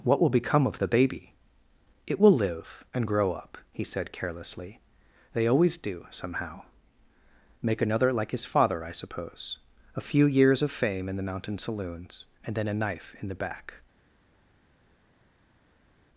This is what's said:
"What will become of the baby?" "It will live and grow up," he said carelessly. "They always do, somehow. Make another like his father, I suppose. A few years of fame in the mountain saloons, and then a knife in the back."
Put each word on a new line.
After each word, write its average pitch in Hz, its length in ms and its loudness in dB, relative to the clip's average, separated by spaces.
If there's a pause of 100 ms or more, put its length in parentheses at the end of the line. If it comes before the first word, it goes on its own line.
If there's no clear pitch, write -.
"What 131 160 4
will 160 120 4
become 131 340 4
of 101 140 -4
the 98 80 0
baby?" 127 460 0 (720)
"It 151 120 -4
will 208 120 10
live 92 600 -2
and 120 140 -2
grow 104 280 0
up," - 260 -12 (120)
he - 120 -6
said - 280 -6
carelessly. 90 680 -10 (520)
"They 113 120 0
always 147 320 4
do, 90 320 -8
somehow. 87 540 -8 (1000)
Make 110 220 0
another 113 280 2
like 110 200 -2
his 120 140 -4
father, 98 380 2
I 82 100 -10
suppose. - 680 -8 (360)
A - 60 -6
few 143 240 4
years 135 380 6
of 143 80 -2
fame 95 360 -2
in 95 100 -4
the 98 120 -4
mountain 95 300 -6
saloons, 90 680 -6 (220)
and 107 80 -6
then 107 120 -2
a 104 60 -2
knife 104 460 -4
in 107 80 -8
the 95 80 -6
back." - 460 -10 (2250)